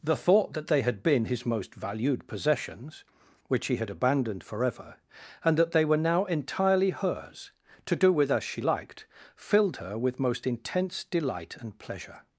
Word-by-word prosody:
The 155 -1 +1
thought 190 - +4
that 155 -1 -5
they 150 -4 +3
had 120 -6 -2
been 140 -8 +3
his 125 +1 -3
most 115 -5 -3
valued 120 +6 -3
possessions, 150 0 -3 0.5
which - - 0
he - - +1
had 110 -3 -4
abandoned 125 -3 0
forever, 120 +2 -4 0.5
and 165 -1 +3
that 165 0 +3
they 160 -1 +5
were 155 0 +3
now 165 +4 +2
entirely 190 +3 +1
hers, - - -5 0.3
to - - 0
do 185 -1 +6
with 145 -4 +2
as - - +1
she - - -5
liked, - - -3 0.3
filled 205 -3 +2
her 95 +5 -8
with 125 +2 -1
most 125 -1 -1
intense 150 +10 -2
delight 165 -7 -3
and 110 -3 -11
pleasure. - - -11
140 Hz, 175 wpm, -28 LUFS, 120-165 Hz, 0.5 s, do